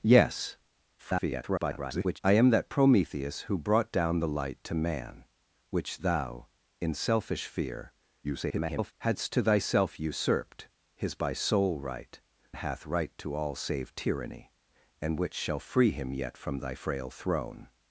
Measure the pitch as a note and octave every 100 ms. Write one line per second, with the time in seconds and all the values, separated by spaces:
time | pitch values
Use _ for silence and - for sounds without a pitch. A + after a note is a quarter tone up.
0 | A2 A#2+ C#2 - - - _ _ _ _
1 | - F#2 E2 B1+ - F#2+ D2+ - C2+ D2+
2 | F#2 - F#2+ G#2 B2 A2 - - C#3 A#2
3 | E2+ D2 C#2 - - F#2+ D2+ G#2+ A2 F#2
4 | E2+ E2+ D#2+ D2 C#2 - - E2 E2 D2
5 | A1+ G1+ - _ _ _ _ F2+ - -
6 | F2+ E2 B1+ A#1+ - _ _ _ E2+ D#2
7 | - A2+ - E2+ - - C#2 A#1 - _
8 | _ _ D2 C#2 D#2 D2+ E2 D2+ - _
9 | A#2 G#2+ - - G#2+ G#2+ - A2 F#2+ -
10 | D#2 - - F#2+ - - - _ _ _
11 | F#2+ - D2+ C2+ - G#2 G2 D2+ C2+ B1
12 | - - _ _ _ - D#2 C2 D2+ E2+
13 | D#2+ - D#2 D2 D2+ C#2+ - C#2+ B1+ -
14 | - D2 A#1 A#1+ - _ _ _ _ _
15 | D#2 D#2+ F2 - - D2 - C3 A#2+ C2+
16 | C2+ C2+ B1+ - - C#2 C2 B1+ - C2+
17 | B1+ - F#2 D#2+ A1+ G#1+ A1 _ _